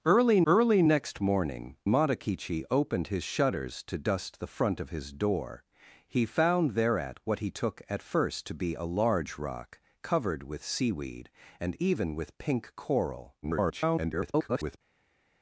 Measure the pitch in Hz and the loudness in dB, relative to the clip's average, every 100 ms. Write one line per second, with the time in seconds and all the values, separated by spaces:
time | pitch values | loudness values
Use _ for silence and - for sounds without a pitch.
0 | 156 208 247 208 156 190 233 208 156 151 | 6 6 6 6 6 6 6 6 6 4
1 | - - 98 98 78 60 62 71 98 127 | 0 -2 2 2 0 -4 -10 -4 2 2
2 | 156 123 - 92 - 80 67 135 147 98 | 2 0 -2 -4 -2 -4 0 -2 0 -2
3 | 80 95 - - 135 87 65 - - 85 | -2 -4 -4 0 0 0 -6 -10 -8 -4
4 | 87 95 - - - - 110 92 76 80 | -2 -2 -4 -10 -12 -2 -2 0 -4 -6
5 | 69 71 104 90 62 60 _ _ - - | -8 -2 0 0 -4 -12 _ _ -20 -20
6 | _ 123 113 - 165 180 151 104 113 101 | _ -2 0 0 2 2 0 0 0 0
7 | 69 64 - 104 104 - 113 - - 101 | -4 -8 -4 -2 -4 -2 -4 -6 -8 -8
8 | - 170 101 - - 76 87 78 85 90 | -2 -2 -2 -4 -10 -4 -4 -4 -4 0
9 | 113 95 76 - 73 62 60 - _ _ | 2 0 -2 -6 -6 -8 -12 -20 _ _
10 | - 165 110 76 69 73 - - 123 82 | -2 -2 0 -4 -6 -10 -8 -2 -2 -2
11 | 67 60 64 _ - - 87 87 185 151 | -6 -10 -16 _ -20 -6 -6 -2 0 0
12 | 87 76 76 _ - 123 - - - 131 | 0 -2 -6 _ -2 -2 -4 -14 -2 0
13 | 80 62 57 _ 76 82 90 - 160 165 | 0 -4 -14 _ -4 0 0 0 -2 0
14 | 82 80 - 151 - - 76 - _ _ | -2 -2 -2 -2 -2 -4 -4 -8 _ _
15 | _ _ _ _ | _ _ _ _